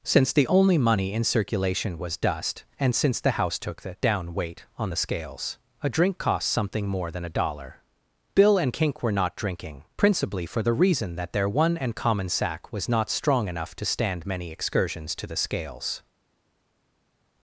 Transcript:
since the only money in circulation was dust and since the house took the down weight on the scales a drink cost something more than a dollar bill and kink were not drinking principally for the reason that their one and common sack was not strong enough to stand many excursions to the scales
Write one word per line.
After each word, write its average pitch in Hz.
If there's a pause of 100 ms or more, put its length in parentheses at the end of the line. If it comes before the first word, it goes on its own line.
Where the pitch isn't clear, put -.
since -
the 139
only 190
money 104
in 113
circulation 95
was 85
dust - (140)
and 127
since 131
the -
house 90
took -
the 90
down 95
weight 85 (100)
on 107
the 87
scales - (240)
a 147
drink 180
cost 95
something 104
more 92
than 85
a 85
dollar 73 (520)
bill 202
and 143
kink 156
were 113
not 95
drinking 82 (120)
principally 104
for 113
the 117
reason 120
that 87
their 101
one 165
and 131
common 101
sack 85
was 104
not 113
strong 123
enough 85
to 98
stand 92
many 90
excursions 82
to -
the 82
scales - (1500)